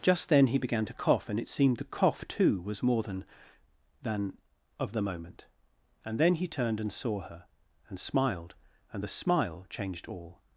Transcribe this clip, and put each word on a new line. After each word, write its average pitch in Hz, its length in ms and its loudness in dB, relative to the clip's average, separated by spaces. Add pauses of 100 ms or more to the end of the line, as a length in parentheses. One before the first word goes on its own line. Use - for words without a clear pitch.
Just - 280 2
then 139 180 8
he 123 100 2
began 113 300 0
to - 80 -10
cough, 131 340 2
and 104 120 0
it 117 100 -6
seemed 131 280 4
the - 60 -8
cough, - 440 0
too, 117 340 2
was 104 220 -6
more 120 200 2
than 95 220 -6 (760)
than 104 320 -2 (440)
of 104 160 -4
the 110 80 0
moment. 85 440 -6 (600)
And 113 120 -4
then 170 180 4
he 165 120 -4
turned 113 320 -2
and 104 120 -4
saw 107 300 -4
her, 87 220 -14 (460)
and 98 100 -10
smiled, 101 560 -2 (380)
and 101 100 -4
the 101 60 -4
smile 101 600 -2
changed 95 380 -8
all. 87 320 -12 (160)